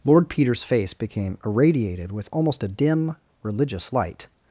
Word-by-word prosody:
Lord 155 +3 +7
Peter's 125 -6 +1
face 105 -7 +1
became 100 -3 -5
irradiated 105 - +2
with 105 0 -8
almost 155 -5 0
a - - -1
dim, 155 +9 +1 0.3
religious 105 -3 -2
light. - - -2
115 Hz, 145 wpm, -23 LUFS, 100-150 Hz, 0.3 s, Lord